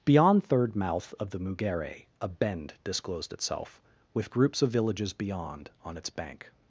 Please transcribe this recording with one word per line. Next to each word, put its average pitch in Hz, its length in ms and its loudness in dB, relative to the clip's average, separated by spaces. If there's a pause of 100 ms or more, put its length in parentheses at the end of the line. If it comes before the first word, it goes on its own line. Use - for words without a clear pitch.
Beyond 170 400 8
third 123 320 2
mouth 90 440 -2
of 98 100 -6
the 98 80 -8
Mugere 90 680 -4 (160)
a 107 60 -6
bend 90 460 -4 (100)
disclosed 90 480 -6
itself, - 480 -8 (360)
with 110 160 -4
groups 127 320 2
of 127 80 2
villages 107 420 0
beyond 82 560 -8 (140)
on 82 120 -10
its 80 140 -10
bank. - 420 -12 (200)